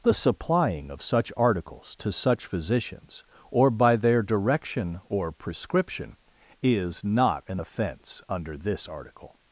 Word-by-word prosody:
The 235 Hz, -1 st, +6 dB
supplying 120 Hz, -, +1 dB
of 70 Hz, +1 st, -12 dB
such 115 Hz, -1 st, +1 dB
articles 115 Hz, -9 st, 0 dB
to -, -, -3 dB
such -, -, 0 dB
physicians 105 Hz, +8 st, -4 dB, 0.3 s
or 135 Hz, +3 st, +6 dB
by 120 Hz, 0 st, +6 dB
their 115 Hz, +1 st, +4 dB
direction 105 Hz, -, -1 dB
or 95 Hz, -5 st, -2 dB
prescription, 80 Hz, -, -3 dB, 0.5 s
is 100 Hz, -9 st, +1 dB
not 115 Hz, +5 st, +2 dB
an 95 Hz, -, -5 dB
offense -, -, -6 dB
under 80 Hz, -5 st, -6 dB
this 70 Hz, -, -4 dB
article. -, -, -15 dB
110 Hz, 130 wpm, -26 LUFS, 85-120 Hz, 0.5 s, The